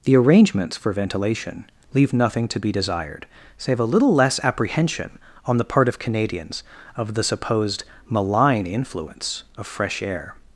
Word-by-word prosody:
The 135 - +5
arrangements 135 - +6
for 110 - -3
ventilation 100 +2 -4 0.3
leave 135 0 +4
nothing 115 -1 +1
to - - -3
be 105 - -2
desired 95 -6 -4 0.3
save 130 -2 -2
a 115 - +2
little 235 - +4
less 130 -3 +4
apprehension 155 +5 -1 0.3
on 125 - +1
the 115 - +2
part 135 -2 +3
of 125 - -1
Canadians 110 -8 -4 0.3
of 110 -2 -5
the 110 0 -1
supposed 105 -4 -1 0.3
malign 105 +2 +2
influence 115 +9 -6
of - - -11
fresh - - -4
air. - - -7
115 Hz, 155 wpm, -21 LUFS, 100-130 Hz, 0.3 s, arrangements